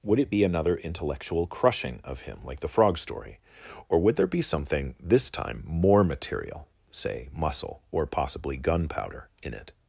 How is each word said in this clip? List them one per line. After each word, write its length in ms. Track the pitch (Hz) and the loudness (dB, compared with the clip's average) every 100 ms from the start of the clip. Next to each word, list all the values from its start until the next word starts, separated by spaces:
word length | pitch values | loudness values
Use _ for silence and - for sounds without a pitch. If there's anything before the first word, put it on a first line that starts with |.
Would 160 | 107 113 | 2 2
it 120 | 139 | 4
be 140 | 104 | 2
another 340 | 98 85 82 87 | 4 4 0 0
intellectual 680 | 80 85 78 71 - 85 87 | -4 -6 -4 -6 -4 -2 -2
crushing 540 | - 127 - 65 60 | 2 2 2 -8 -10
of 180 | - 67 | -12 -12
him, 180 | - 50 | -12 -14
like 180 | 62 69 | -12 -10
the 80 | 80 | -2
frog 280 | - 107 78 | 4 4 4
story, 420 | - - - - _ - - - - | -4 -8 -12 -20 _ -20 -20 -20 0
or 100 | 82 | 4
would 160 | 98 139 | 4 4
there 120 | 92 | 2
be 140 | - | 2
something 540 | - 78 69 73 67 - | 0 0 -2 -2 -2 -8
this 280 | 82 123 - | 2 4 4
time 340 | - - 55 60 | -2 -8 -8 -6
more 380 | 82 95 104 | 2 6 6
material 640 | 90 - - 50 50 - - _ _ | 6 0 -4 -6 -6 -12 -16 _ _
say 380 | - - 57 65 | -6 -6 -6 -10
muscle, 520 | - 78 - - - _ | -4 -2 -2 -6 -12 _
or 160 | 87 73 | -4 -2
possibly 500 | - - - 71 69 | -2 -2 -4 -6 -2
gunpowder 720 | 71 85 78 - 50 - - _ | 0 2 0 -4 -8 -12 -18 _
in 100 | 67 | -12
it? 180 | 53 - _ | -12 -16 _